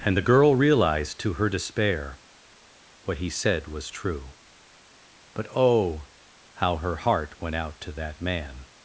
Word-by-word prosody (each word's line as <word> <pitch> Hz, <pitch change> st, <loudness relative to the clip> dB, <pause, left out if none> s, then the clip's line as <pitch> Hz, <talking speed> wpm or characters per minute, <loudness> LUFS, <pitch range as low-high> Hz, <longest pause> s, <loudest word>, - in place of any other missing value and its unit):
And 100 Hz, -2 st, +2 dB
the 100 Hz, +4 st, 0 dB
girl 140 Hz, +3 st, +8 dB
realized 80 Hz, -, +3 dB
to -, -, -2 dB
her 105 Hz, +1 st, 0 dB
despair 95 Hz, -, -2 dB, 0.8 s
what -, -, -4 dB
he 90 Hz, +2 st, -5 dB
said -, -, 0 dB
was 75 Hz, 0 st, -9 dB
true; 70 Hz, +1 st, -7 dB, 1.0 s
but 110 Hz, 0 st, -7 dB
oh! 105 Hz, -, +3 dB, 0.5 s
how 90 Hz, -1 st, 0 dB
her 85 Hz, 0 st, -4 dB
heart 80 Hz, -, -1 dB
went 80 Hz, -1 st, -6 dB
out 80 Hz, -2 st, -6 dB
to -, -, -11 dB
that 75 Hz, 0 st, -9 dB
man! 75 Hz, -8 st, -6 dB
85 Hz, 150 wpm, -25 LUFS, 75-105 Hz, 1.0 s, girl